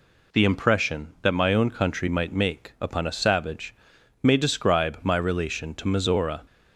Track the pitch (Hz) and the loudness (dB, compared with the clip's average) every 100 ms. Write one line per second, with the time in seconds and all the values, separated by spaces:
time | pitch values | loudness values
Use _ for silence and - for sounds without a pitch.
0 | _ _ _ 110 101 92 - 107 - 76 | _ _ _ 2 2 4 2 2 0 -6
1 | 76 _ 98 90 92 101 117 - 90 - | -10 _ 0 2 2 2 0 0 -2 -2
2 | 90 85 85 95 98 80 - _ - 87 | -2 -2 -2 0 0 -2 -16 _ -6 -4
3 | 82 - 110 95 80 80 - _ _ _ | -4 0 0 0 -2 -10 -14 _ _ _
4 | _ _ 127 135 143 - 101 85 80 76 | _ _ 2 2 0 0 2 2 0 -2
5 | 95 87 90 87 80 - 80 80 98 95 | -2 0 0 -2 -4 -6 -10 -6 -2 0
6 | 92 90 82 76 - _ _ | 2 0 0 -6 -14 _ _